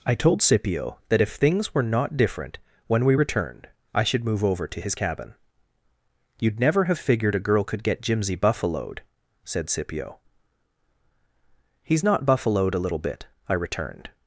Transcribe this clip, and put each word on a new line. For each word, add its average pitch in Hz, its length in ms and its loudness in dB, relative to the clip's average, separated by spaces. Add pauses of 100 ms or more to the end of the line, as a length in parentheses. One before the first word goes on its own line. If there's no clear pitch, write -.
I 123 100 2
told 190 260 4
Scipio 82 580 0 (100)
that 110 120 4
if - 140 0
things 180 380 0
were 139 100 0
not 117 340 -2
different 80 400 -2 (300)
when 113 180 2
we 135 100 4
returned 101 540 -2 (260)
I 110 100 2
should 120 200 -2
move 107 200 0
over 90 240 0
to - 140 -10
his 98 140 -6
cabin. 65 400 -6 (1040)
"You'd 110 200 0
never 170 240 4
have 170 160 0
figured 110 360 2
a 95 40 0
girl 104 240 2
could 107 200 -6
get 98 180 -2
Jimsy 101 340 -2
buffaloed!" 82 680 0 (420)
said 82 260 -6
Scipio." - 500 -6 (1600)
He's 160 220 2
not 196 220 2
buffaloed 101 480 2
a 92 60 0
little 90 200 -2
bit,'' - 260 -6 (220)
I 98 60 0
returned. 78 560 -6 (160)